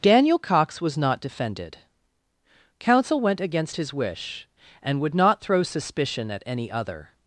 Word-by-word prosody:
Daniel 265 +12 +7
Cox 155 - +1
was 160 -3 -2
not 135 -4 +1
defended. 105 - -7 1.0
Counsel 260 +5 +4
went 200 -5 +1
against 165 -4 -3
his 155 -5 -5
wish, 140 -2 -6 0.3
and 140 0 -2
would 155 +2 -2
not 195 +4 +5
throw 185 -3 +2
suspicion 135 -8 -4
at 100 -1 -8
any 120 -2 -6
other. 110 -10 -7
155 Hz, 150 wpm, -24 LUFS, 125-195 Hz, 1.0 s, Daniel